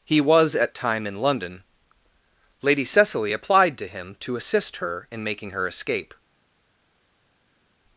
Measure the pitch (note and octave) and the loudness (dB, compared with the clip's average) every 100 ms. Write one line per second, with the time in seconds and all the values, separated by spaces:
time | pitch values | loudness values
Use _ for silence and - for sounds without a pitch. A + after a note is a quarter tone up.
0 | - D#3 C#3+ D#3+ D#3 - A#2+ - B2 A2 | 4 2 6 6 6 2 0 0 -2 -2
1 | G#2 G2 C3+ C3 F2+ F2+ _ _ _ _ | -4 -2 -2 -2 -6 -12 _ _ _ _
2 | _ _ _ _ _ _ C#3 C#3+ B2 G#3 | _ _ _ _ _ _ 0 0 2 2
3 | G#3 C#3 G#2 G#2+ - G3 F#3 B2+ F#2+ G2 | 4 0 -2 -4 2 4 4 0 -10 -10
4 | F2+ G2+ - A#2+ - G#3+ - - F3 F2 | -12 -12 -6 -6 0 -2 -2 -8 -8 -8
5 | - A2+ G#2+ G#2 G2+ F#2+ F2+ - - A2 | -10 -8 -6 -6 -8 -6 -4 -4 -4 -4
6 | E2 - _ _ _ _ _ _ _ _ | -6 -20 _ _ _ _ _ _ _ _
7 | _ _ _ _ _ _ _ _ _ | _ _ _ _ _ _ _ _ _